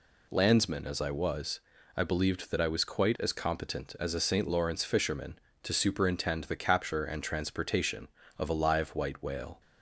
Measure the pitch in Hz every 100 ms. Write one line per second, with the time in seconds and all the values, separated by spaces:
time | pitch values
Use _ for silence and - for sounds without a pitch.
0 | _ _ _ 92 98 117 - 73 71 71
1 | 73 71 87 76 71 - _ _ - -
2 | 87 90 95 90 - 82 82 80 - -
3 | 101 120 90 - 82 80 - - - -
4 | 85 82 - 95 82 85 82 82 - 110
5 | - 73 69 - _ _ - 110 101 98
6 | 95 90 - 80 78 80 - 90 - 78
7 | 73 78 - 78 76 - 82 95 82 -
8 | - _ - - 76 80 78 80 80 76
9 | 71 69 71 67 64 - _ _